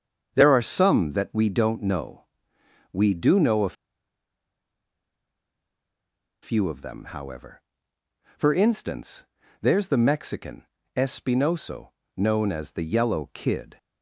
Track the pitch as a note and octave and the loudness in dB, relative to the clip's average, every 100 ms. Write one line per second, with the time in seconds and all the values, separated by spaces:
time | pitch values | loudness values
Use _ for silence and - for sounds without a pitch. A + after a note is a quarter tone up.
0 | _ _ _ - D3 C3 A2+ - F#3+ C#3 | _ _ _ 4 6 6 2 0 2 4
1 | D#2+ D#2 G2 A2 A2 F#2+ A2 A2+ G2 F2+ | 2 -2 -2 0 0 2 0 0 -2 -2
2 | A1+ G1+ _ _ _ _ _ _ _ F#2 | -4 -14 _ _ _ _ _ _ _ 0
3 | G#2 F2+ A#2+ G3 C#3 A2 G2 - _ _ | 0 2 2 4 2 2 -2 -6 _ _
4 | _ _ _ _ _ _ _ _ _ _ | _ _ _ _ _ _ _ _ _ _
5 | _ _ _ _ _ _ _ _ _ _ | _ _ _ _ _ _ _ _ _ _
6 | _ _ _ _ - A2 F#2 C2+ C2 A1 | _ _ _ _ -4 -2 -2 -4 -12 -12
7 | G#1 D#2 C#2 B1+ A#1+ - _ _ _ _ | -12 -12 -10 -12 -16 -20 _ _ _ _
8 | _ _ _ _ D3 D3+ A3 G#3+ - B1+ | _ _ _ _ 0 4 2 2 -6 -8
9 | - - _ _ _ _ A#2 F#3 F#3+ B2 | -12 -18 _ _ _ _ 2 2 2 2
10 | A#2+ D3 - G#2 - A#1 _ _ _ - | 2 0 -4 -10 -10 -16 _ _ _ -4
11 | C3+ - - B2 D3 E3+ - A#1+ A1+ _ | -2 -4 -2 0 0 -2 -6 -12 -14 _
12 | _ - G#2 G#2+ G#2+ D#2+ D2+ - E2 G#2+ | _ -2 0 2 0 -2 -6 -6 -2 0
13 | A#2+ F2 C#2+ - B2+ E2 A#1+ - _ _ | 0 -2 -6 -6 -4 -4 -6 -20 _ _